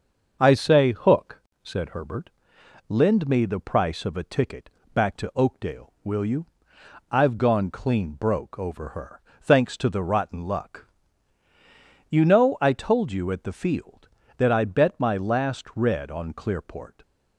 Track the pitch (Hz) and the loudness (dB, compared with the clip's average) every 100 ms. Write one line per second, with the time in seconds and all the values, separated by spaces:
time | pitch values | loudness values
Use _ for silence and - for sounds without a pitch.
0 | _ _ _ _ 135 135 - 151 135 113 | _ _ _ _ 4 4 4 4 4 2
1 | - - _ - _ _ - 98 80 82 | 4 4 _ -20 _ _ -8 -8 -6 -10
2 | 76 92 - _ _ _ - - _ 107 | -8 -10 -12 _ _ _ -20 -20 _ 0
3 | 175 220 143 127 110 98 - 117 87 85 | 2 2 0 0 0 -4 -2 0 0 -4
4 | 101 85 85 - 123 - _ _ _ - | -6 -8 -6 -4 -4 -6 _ _ _ -2
5 | 104 - - - 131 _ 85 62 - _ | -2 -4 -8 0 -2 _ -10 -10 -18 _
6 | 101 104 104 135 170 _ _ _ - - | -6 -4 -2 -4 -8 _ _ _ -20 -20
7 | _ 123 143 110 123 110 95 - 131 120 | _ 0 2 2 0 2 -2 -4 -2 -2
8 | 85 73 107 95 - - 92 80 76 - | -2 -4 -2 -2 -6 -8 -8 -8 -12 -12
9 | - - _ _ - 139 123 - 120 95 | -14 -20 _ _ 4 4 4 -2 -2 -2
10 | 87 104 92 87 85 98 - - _ _ | -2 -2 -2 -10 -6 -6 -8 -20 _ _
11 | _ _ _ _ _ _ _ _ _ _ | _ _ _ _ _ _ _ _ _ _
12 | _ 156 160 208 254 - 139 131 - 240 | _ 2 6 6 4 2 0 0 0 0
13 | 170 95 90 92 98 - 185 139 - _ | 0 -4 -4 -6 -8 -6 -4 -4 -6 _
14 | _ _ _ _ 123 113 110 92 156 _ | _ _ _ _ 0 2 0 0 0 _
15 | 120 98 98 120 135 127 - - 117 85 | -4 -2 -2 -2 -4 -8 -12 -2 0 0
16 | 71 78 82 - - 87 - 71 60 _ | -6 -10 -10 -8 -6 -6 -8 -16 -16 _
17 | _ _ _ | _ _ _